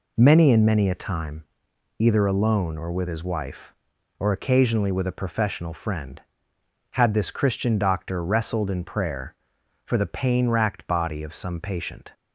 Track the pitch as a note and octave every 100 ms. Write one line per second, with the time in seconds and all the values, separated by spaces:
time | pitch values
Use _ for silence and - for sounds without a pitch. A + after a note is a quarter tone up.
0 | _ - B2+ D#3+ D#3 A2+ A2 G#2+ G2 F2+
1 | - E2+ D#2 D#2 - _ _ _ _ _
2 | A2+ G#2+ G2+ G2 G#2+ G#2+ E2+ D#2 E2+ F2
3 | F2+ D#2+ F2 E2 C2+ - - _ _ _
4 | _ _ G#2 G2 - C3 B2 A2+ G2+ F#2+
5 | F2+ - F2+ - G#2 - E2+ E2 - F2
6 | C2+ C#2 _ _ _ _ _ _ _ -
7 | A#2+ G#2 G2 - C3+ - A#2+ A2 G2 F#2
8 | - F2+ E2+ A2 - A2+ G2+ F#2 E2+ A2
9 | F2 C2+ C2+ _ _ _ _ _ - A#2
10 | G2 - C3 B2 B2 A#2 G#2+ - - F2
11 | E2+ D2+ D2+ - F2+ E2+ F#2+ F#2 - G#1+
12 | - _ _